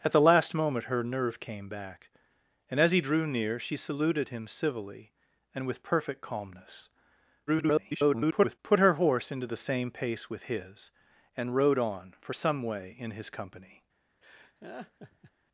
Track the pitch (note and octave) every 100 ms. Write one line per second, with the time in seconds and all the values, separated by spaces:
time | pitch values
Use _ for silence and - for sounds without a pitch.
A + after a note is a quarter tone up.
0 | D#3 D#3 D3+ E3+ - D#3+ D#3 B2 - B2
1 | A#2 C3 B2 - - G#2 G2 G#2 G2 F2+
2 | - _ _ _ _ _ _ C3 E3 F3+
3 | C#3 D#3+ D#3 B2+ G#2+ A#2+ - C#3+ - C#3+
4 | D#3 D3+ C3+ A#2+ A2 - D#3 A#2+ G2+ G#2+
5 | A2 _ _ _ _ C3+ C3 - - E3
6 | D3 C3 - A2 G2 F#2 - - - _
7 | _ _ _ _ - D#3 D3+ D3+ - -
8 | D3 A2+ D#3 - F#3+ - - G3 G3 D3+
9 | E3+ B2 - C3+ B2 A2+ - B2+ B2 -
10 | B2 A2+ - G#2+ - A2 F2+ G2+ - _
11 | _ _ _ - B2 B2+ C#3+ C3 A2+ F#2+
12 | F#2 - - B2+ E3 C#3+ A#2 G#2 F#2 A#2+
13 | A2+ G#2+ G#2+ - G2 F#2 F#2+ - _ _
14 | _ _ - - - _ - - G3+ _
15 | - _ - _ _